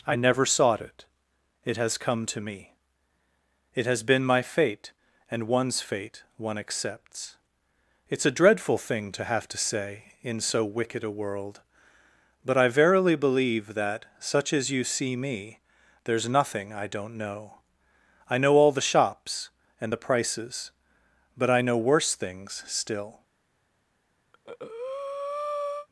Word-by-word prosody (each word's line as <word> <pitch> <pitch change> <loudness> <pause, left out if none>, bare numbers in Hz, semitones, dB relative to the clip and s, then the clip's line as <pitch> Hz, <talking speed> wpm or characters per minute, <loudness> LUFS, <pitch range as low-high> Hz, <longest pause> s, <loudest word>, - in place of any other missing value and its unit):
I - - +2
never 125 +2 +4
sought - - +5
it, - - -17 0.6
it 115 - -3
has 115 -2 0
come 115 -3 -2
to 110 - -4
me. 105 -3 -11 1.0
It 130 - -1
has 125 -2 +1
been 130 +3 +4
my 125 0 +4
fate, 105 -4 -1 0.4
and 115 -1 -5
one's 125 0 +1
fate - - -8
one 110 -1 -6
accepts. 105 - -7 0.7
It's - - -2
a - - +5
dreadful - - +5
thing 105 -2 -5
to - - -5
have - - -2
to - - -9
say, 100 +2 -3 0.2
in 115 -3 -6
so 110 +2 +1
wicked 115 +3 -5
a 110 - -4
world, 100 -1 -8 0.8
but 130 +1 0
I 130 -1 +7
verily 170 +7 +6
believe 130 -7 0
that, 105 +1 -3
such 145 +1 0
as 140 -3 +1
you 130 -2 0
see 130 0 -1
me, 120 -5 -7 0.5
there's 115 -1 0
nothing 115 -6 0
I 105 0 -7
don't 105 +3 -9
know. 105 -1 -10 0.7
I 125 - 0
know 140 +2 +6
all 150 0 +9
the 135 -1 -3
shops - - +1 0.3
and - - -5
the - - -1
prices, - - -2 0.6
but 125 0 +1
I 125 0 +6
know 120 -1 +1
worse 140 +8 +3
things 95 +2 -9
still. 105 0 -4
115 Hz, 140 wpm, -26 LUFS, 105-130 Hz, 1.0 s, all